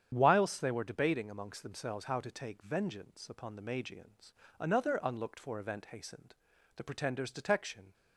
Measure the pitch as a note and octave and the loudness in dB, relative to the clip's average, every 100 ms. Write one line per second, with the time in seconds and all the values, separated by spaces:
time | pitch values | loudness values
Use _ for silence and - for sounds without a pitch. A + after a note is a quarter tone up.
0 | _ B2 C3+ G3 F#3+ - C3+ A#2+ A2+ A2 | _ 6 8 10 6 2 0 0 -2 2
1 | D3+ D3+ G#2+ G2+ G2+ - A2+ G2 B2 G#2 | 2 2 -2 -8 -8 -10 -12 -8 -6 -4
2 | - B2+ B2 - A#2+ G2 G2+ D#3+ G3+ G#2 | -2 -4 -4 -8 -10 -10 -4 -2 -2 -6
3 | - - - - A#2 G#2 G#2 B2+ A#2 F#2+ | -14 -16 -16 -10 -10 -8 -4 -4 -4 -10
4 | - _ - _ - _ D#3+ A3 D4 C#4+ | -18 _ -20 _ -20 _ 4 4 4 0
5 | C3 A#2 A2 - - A2 G#2 G#2 - A2 | 0 -2 -4 -6 -6 -4 -4 -6 -6 -12
6 | - - - - _ _ _ - - - | -12 -14 -18 -20 _ _ _ -12 -8 -2
7 | C#3+ B2+ C3 - - G#3 - G#2+ G2 _ | 0 0 -4 -6 2 2 2 -12 -18 _
8 | _ | _